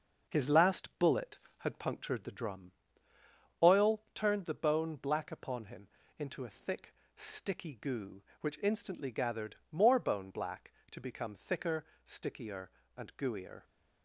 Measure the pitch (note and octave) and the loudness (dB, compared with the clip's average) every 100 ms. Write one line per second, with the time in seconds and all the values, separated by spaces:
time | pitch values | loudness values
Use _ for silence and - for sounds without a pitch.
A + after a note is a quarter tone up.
0 | _ _ _ D#3 C3 D3 F#3 F#3 - _ | _ _ _ 0 6 6 6 2 -8 _
1 | E3+ A#2 - - - _ - - - - | 4 4 -2 -14 -20 _ -6 -4 -6 -6
2 | - A#2+ - G2+ A2+ F#2+ F2+ _ _ _ | -4 -4 -6 -6 -6 -6 -14 _ _ _
3 | _ _ - _ _ _ E3+ G3 G#3 A3 | _ _ -20 _ _ _ 8 8 6 2
4 | _ - G#3+ G#3 E3+ C#3+ D3+ D#3 D#3+ D3+ | _ -2 0 0 -2 0 2 2 -2 -6
5 | C#3 D3+ - D#3 - B2 G2+ G2 G#2 _ | -2 -2 -2 -10 -6 -6 -6 -14 -16 _
6 | _ - C#3+ - A#2+ - - F#3 - _ | _ -10 -8 -6 -10 -8 -8 -8 -10 _
7 | _ - - - - F3+ E3 A#2 C#3+ A#2+ | _ -14 -10 -6 -6 -6 -8 -6 -4 -4
8 | G2 G2 _ - D3+ - G3+ A3 - E3+ | -4 -12 _ -6 -6 0 -2 -2 -6 -6
9 | C#3 A2+ A#2+ A2 G#2+ - _ D#3 A3 B3+ | -6 -2 -2 -2 -6 -10 _ 4 4 6
10 | C#3+ G#2 F#2+ G#2+ F#2 F#2 - _ _ - | 2 -2 -2 -6 -6 -6 -14 _ _ -12
11 | B2 - A#2 G2+ - F3 E3+ D#3+ _ _ | -12 -8 -10 -10 -6 -4 -2 -4 _ _
12 | - - D3 - A2 F#2+ F#2 _ _ - | -18 -8 -8 -8 -8 -8 -10 _ _ -14
13 | G#2+ - C3+ G#2 F#2 G#2 _ _ _ _ | -14 -6 -4 -4 -8 -16 _ _ _ _